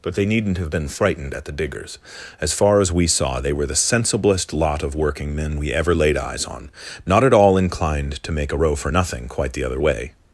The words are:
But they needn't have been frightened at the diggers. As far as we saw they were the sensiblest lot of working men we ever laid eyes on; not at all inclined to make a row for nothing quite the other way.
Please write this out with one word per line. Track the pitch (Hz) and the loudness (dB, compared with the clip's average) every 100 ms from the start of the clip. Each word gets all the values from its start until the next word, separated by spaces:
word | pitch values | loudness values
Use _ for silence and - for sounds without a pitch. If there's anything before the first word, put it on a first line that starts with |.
But | 92 | -4
they | 90 | -2
needn't | 101 113 104 92 | 0 0 0 -2
have | 82 | -2
been | 85 71 | -4 -4
frightened | - 101 78 69 | 0 0 0 -8
at | 69 | -10
the | - | -10
diggers. | 71 76 - - - - - - - | -6 -6 -8 -14 -18 -20 -20 -20 -6
As | 78 | -4
far | - 104 101 | 2 4 6
as | 92 | 4
we | 87 | 2
saw | 87 - 69 64 | 2 2 0 -2
they | 69 | -2
were | 71 71 | -2 0
the | |
sensiblest | - - 117 110 113 101 92 - | 0 2 0 0 2 2 2 -2
lot | 78 80 76 | 0 0 0
of | 78 | -4
working | 76 76 - 73 | -2 -2 -2 -6
men | 73 76 76 | -4 -4 -4
we | 73 | -2
ever | 65 82 | 0 2
laid | 82 78 67 | 4 2 2
eyes | 60 - | -4 -8
on; | - 60 - - - - | -8 -10 -14 -18 -18 -10
not | - 98 | 2 4
at | 127 | 6
all | 113 101 95 | 8 8 6
inclined | 90 - 80 76 71 69 | 2 0 -2 -2 -4 -6
to | - | -6
make | 76 73 | -4 -2
a | |
row | 73 80 71 | 0 0 0
for | 71 | 0
nothing | 85 90 58 60 | 0 0 -4 -8
quite | - 71 | -6 -4
the | - | -4
other | 64 65 | -4 0
way. | 76 57 62 _ _ | 0 0 -6 _ _